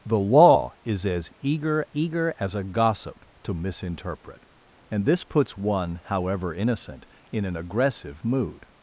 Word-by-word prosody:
The 110 -1 +2
Law 135 - +8
is 105 -4 -3
as 90 -3 -2
eager 155 +2 0
eager 165 +2 -1
as 100 +1 -4
a 100 - -3
gossip 110 +3 -1 0.2
to - - -5
misinterpret; 85 -1 -8 0.4
and 105 -2 -2
this 175 +4 +3
puts 145 -8 0
one, 95 -4 -2
however 95 -3 -2
innocent, 110 +4 -3 0.3
in 105 -2 -2
an 90 -2 -4
aggressive 85 - -3
mood. 125 +1 -2
105 Hz, 145 wpm, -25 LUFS, 90-135 Hz, 0.4 s, Law